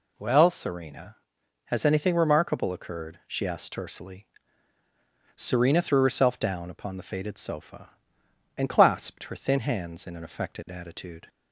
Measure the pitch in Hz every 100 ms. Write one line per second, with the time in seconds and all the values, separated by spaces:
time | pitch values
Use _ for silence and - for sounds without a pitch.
0 | _ _ 107 135 175 - - 87 82 71
1 | 92 - _ _ _ _ _ 117 147 151
2 | 185 170 156 151 170 139 101 92 - 82
3 | 80 85 _ - 95 85 - - 90 -
4 | 95 95 _ _ _ _ _ _ _ _
5 | _ _ _ - - 123 123 160 - 135
6 | 131 - 127 - 101 90 87 87 - 95
7 | - 95 101 98 - 78 - 85 85 _
8 | _ _ _ _ _ - 135 - 165 95
9 | - _ - - - 135 117 110 85 82
10 | - 87 82 - 95 - 87 90 87 -
11 | 90 82 - _ _